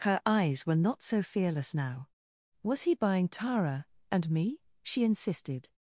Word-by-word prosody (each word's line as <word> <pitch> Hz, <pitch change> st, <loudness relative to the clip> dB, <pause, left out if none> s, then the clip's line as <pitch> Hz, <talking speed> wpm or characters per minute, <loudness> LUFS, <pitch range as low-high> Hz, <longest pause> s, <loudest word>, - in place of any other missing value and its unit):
Her 195 Hz, -2 st, +2 dB
eyes 190 Hz, -12 st, +3 dB
were 165 Hz, -, +2 dB
not 200 Hz, +11 st, +2 dB
so 220 Hz, -3 st, +2 dB
fearless 175 Hz, -8 st, -1 dB
now. 130 Hz, -2 st, -4 dB, 0.6 s
"Was 265 Hz, +6 st, +1 dB
he 345 Hz, 0 st, +4 dB
buying 190 Hz, -, +2 dB
Tara, 175 Hz, -, -1 dB, 0.2 s
and 175 Hz, -4 st, +1 dB
me?" 190 Hz, -, 0 dB, 0.2 s
she 250 Hz, -, 0 dB
insisted. 180 Hz, -, -1 dB
185 Hz, 155 wpm, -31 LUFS, 155-220 Hz, 0.6 s, he